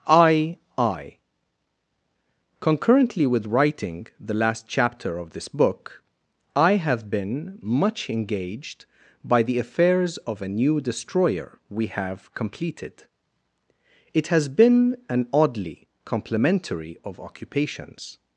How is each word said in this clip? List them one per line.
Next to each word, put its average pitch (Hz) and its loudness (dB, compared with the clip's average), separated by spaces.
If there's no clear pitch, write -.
I 160 4
I 90 -2
Concurrently 208 2
with 120 2
writing 110 -2
the 107 -8
last 113 -2
chapter 120 -2
of 85 -12
this 92 -10
book - -2
I 175 4
have 123 -2
been 123 -4
much 143 -2
engaged 107 -6
by 120 4
the 120 0
affairs 175 0
of 104 -8
a 95 -6
new 127 0
destroyer 127 -4
we 107 -2
have 95 -8
completed. - -8
It 156 0
has 156 2
been 247 4
an 123 0
oddly 120 0
complementary 110 -2
of 95 -12
occupations. - -8